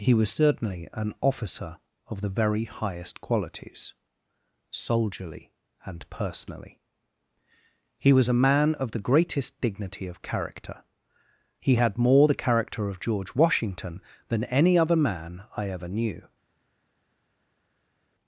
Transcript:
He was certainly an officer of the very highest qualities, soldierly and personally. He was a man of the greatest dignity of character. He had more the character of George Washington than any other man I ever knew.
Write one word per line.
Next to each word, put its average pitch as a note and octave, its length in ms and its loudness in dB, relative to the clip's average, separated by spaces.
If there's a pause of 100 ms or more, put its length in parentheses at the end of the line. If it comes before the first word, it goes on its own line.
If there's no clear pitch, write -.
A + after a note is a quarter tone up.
He A#2+ 140 6
was A2 160 2
certainly A2+ 640 0
an G#2+ 280 -4
officer G2 560 -2 (300)
of G2 140 -6
the G2 120 -2
very G#2+ 300 0
highest F2+ 580 -8
qualities, - 720 -4 (760)
soldierly G2 800 -4 (340)
and F2 240 -10
personally. E2 720 -8 (1200)
He C#3 120 6
was C3 160 6
a B2 140 2
man D3 340 4
of A#2+ 180 -4
the G#2+ 140 -4
greatest C#3+ 540 0
dignity G2 460 -4
of F2 160 -12
character. - 580 -6 (760)
He C3+ 160 2
had A#2 240 2
more C3+ 280 8
the C#3+ 200 0
character A#2 420 0
of F#2+ 140 -6
George G2+ 340 -2
Washington G2+ 640 0 (300)
than A#2 260 -2
any F3 220 4
other E3 180 4
man F2+ 480 -2 (140)
I G#2 100 -2
ever F2 220 -6
knew. G2+ 400 -4 (2000)